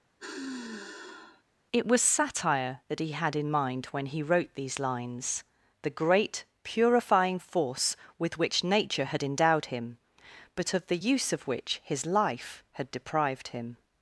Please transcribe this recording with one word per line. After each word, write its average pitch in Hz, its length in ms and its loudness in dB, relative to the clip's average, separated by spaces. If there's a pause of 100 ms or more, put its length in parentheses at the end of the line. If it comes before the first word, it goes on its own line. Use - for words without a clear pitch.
(1700)
It 240 140 2
was 240 160 4
satire 139 840 2
that 143 100 -2
he 160 140 -2
had 151 240 0
in 147 120 0
mind 131 380 0
when 139 200 -4
he 147 180 -4
wrote 170 300 2
these 135 260 -6
lines, 123 640 -4 (380)
the 147 140 -4
great 180 480 2 (200)
purifying 220 760 4
force 139 560 -2 (240)
with 170 180 -2
which 160 280 0
nature 185 400 0
had 143 180 -2
endowed 151 440 4
him, 120 320 -8 (580)
but 180 180 -2
of 180 140 -2
the 175 100 0
use 220 380 0
of - 120 -6
which - 380 -4
his 143 220 -4
life 175 680 -2
had - 180 -8
deprived 135 600 -2
him. 120 260 -8 (260)